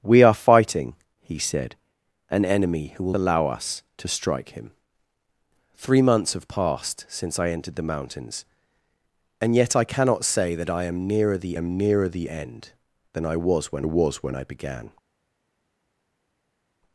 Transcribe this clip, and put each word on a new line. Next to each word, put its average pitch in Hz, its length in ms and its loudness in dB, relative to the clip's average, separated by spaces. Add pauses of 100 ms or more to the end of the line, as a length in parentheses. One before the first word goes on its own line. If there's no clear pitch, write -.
"We 120 200 8
are 113 100 10
fighting," 110 600 4 (240)
he - 180 -12
said, - 380 -6 (540)
"an 98 160 2
enemy 90 500 -2
who - 80 -8
will 92 120 -2
allow 85 340 0
us - 340 -8 (160)
to - 100 -12
strike - 420 -4
him. - 220 -16 (1040)
Three 131 260 4
months 113 320 4
have 87 140 -10
passed - 600 -4
since - 300 -8
I 87 120 0
entered 82 260 -8
the 82 60 -6
mountains, 71 640 -8 (920)
and 113 140 2
yet 120 220 4
I 117 80 4
cannot 127 400 0
say 87 320 0
that 82 140 -4
I 87 140 -2
am 87 220 -4
nearer 104 320 0
the 87 200 -6
am 85 220 -4
nearer 101 340 2
the 85 200 -6
end 73 440 -12 (400)
than 80 140 -4
I 80 100 -2
was 85 360 -2
when 71 120 -6
was 80 380 0
when 65 120 -6
I 65 100 -8
began. 65 480 -12 (2000)